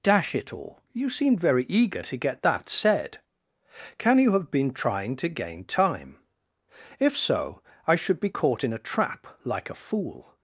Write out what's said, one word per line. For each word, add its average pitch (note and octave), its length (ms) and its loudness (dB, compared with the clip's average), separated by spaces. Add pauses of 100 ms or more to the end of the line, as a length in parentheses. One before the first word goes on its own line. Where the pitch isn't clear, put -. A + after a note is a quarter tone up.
"Dash G3 300 2
it - 180 -6
all, - 280 -12 (140)
you B3+ 160 -4
seemed C4 300 2
very C3 260 4
eager F#3 380 2
to - 140 -6
get B2+ 240 -4
that G#2 280 0
said! - 500 0 (800)
Can B3+ 220 4
you B3+ 140 4
have F#3+ 160 0
been C3+ 240 0
trying G#2+ 440 -2
to E3+ 120 -4
gain F2+ 340 -8
time? F#2+ 540 -2 (840)
If C#4+ 180 2
so, D#2 440 -2 (260)
I E3 80 6
should E3+ 240 0
be G3+ 100 -2
caught C3+ 380 0
in A#2 100 0
a A2+ 60 -6
trap - 480 -4 (180)
like G#2+ 260 -6
a - 40 -10
fool. - 580 -8 (100)